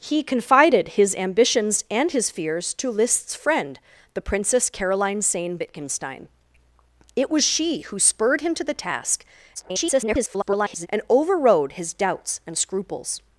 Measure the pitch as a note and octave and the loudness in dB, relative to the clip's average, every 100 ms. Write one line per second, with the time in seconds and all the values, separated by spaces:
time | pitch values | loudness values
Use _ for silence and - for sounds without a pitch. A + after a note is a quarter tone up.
0 | - D4+ D4 B3 - C4 E4 A#3 - - | 0 -2 0 -4 6 8 8 6 2 2
1 | G3 - F#3+ F#3 B3+ A#3+ G#3+ - - G#3 | 2 2 0 4 4 4 0 -2 -2 -2
2 | E4 C4 - - D#3 E3 - - C4 G#3 | 0 0 -2 -4 -4 -4 -6 -4 -4 0
3 | A#3+ - - - D4 D4+ D3 C3 _ - | 0 0 -2 -4 0 0 -2 -10 _ -20
4 | _ - - G3 G3+ B3 - - F#3+ G3 | _ -10 -2 -2 2 2 0 -2 0 0
5 | G3 G3+ G3+ F#3+ F3 F3 E3 - C#3+ - | 0 0 0 -2 -4 -6 -8 -8 -8 -6
6 | C#3 C3 - _ _ _ _ _ _ _ | -8 -12 -18 _ _ _ _ _ _ _
7 | - - C4+ D#4 - - E4 C4 - G3 | -6 -2 0 0 0 0 -2 -4 -6 -2
8 | - - A3+ D4+ E4 D#4+ C4+ C#4+ - B2+ | -2 2 0 2 0 -4 -4 -6 -6 -6
9 | - - - - - - - F#3+ E4 C4+ | -4 -6 -8 -20 -20 -20 -8 -4 0 0
10 | A3 A3+ G#3+ F#3+ G3 G3+ G#3 F3+ E3+ G#3+ | 0 -2 -2 -4 -2 0 -2 -4 -6 -6
11 | - B3 D#4 F#4 C4 F3 C#3 - E3 - | 2 2 2 4 4 4 2 -6 -10 -2
12 | F#3+ E3 - - - D#3+ - F#3+ F#3+ C#3+ | -2 -2 -6 -10 -8 -6 -4 -4 -6 -10
13 | C3+ - _ | -8 -10 _